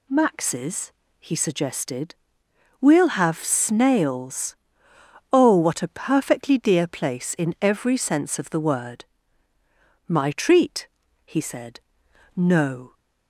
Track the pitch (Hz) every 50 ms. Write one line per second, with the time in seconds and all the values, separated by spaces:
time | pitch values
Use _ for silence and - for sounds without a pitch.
0 | _ _ 269 302 311 294 _ - - - - 123 127 156 208 - - - _ _
1 | _ _ _ _ - - 165 - - - 135 - 151 131 - - - - 131 123
2 | 156 - - _ _ _ _ _ _ _ _ _ _ _ _ _ - 277 311 349
3 | 370 294 - 196 180 165 160 - - - - - - - 220 214 254 269 262 220
4 | 160 139 127 127 127 131 - - - - - _ _ _ _ _ _ _ _ _
5 | - _ _ - _ _ - 262 254 240 202 175 160 165 160 - 185 170 _ -
6 | - - 269 277 - - 302 285 - - 277 240 _ 220 185 170 170 170 - -
7 | 170 143 123 123 - - - - 170 165 170 _ - 202 208 - - 247 262 247
8 | - - 175 147 143 139 - - 160 - - 160 156 160 139 123 120 120 120 -
9 | - _ _ _ _ _ _ _ _ _ _ _ _ _ _ _ _ _ _ _
10 | _ - 175 151 135 143 147 - - - 349 359 - - _ - - _ _ _
11 | _ _ _ _ _ _ - 165 - - - 123 120 117 _ - _ _ _ _
12 | _ _ _ _ _ _ _ 185 180 180 180 160 147 135 131 127 127 123 _ _
13 | _ _ _ _ _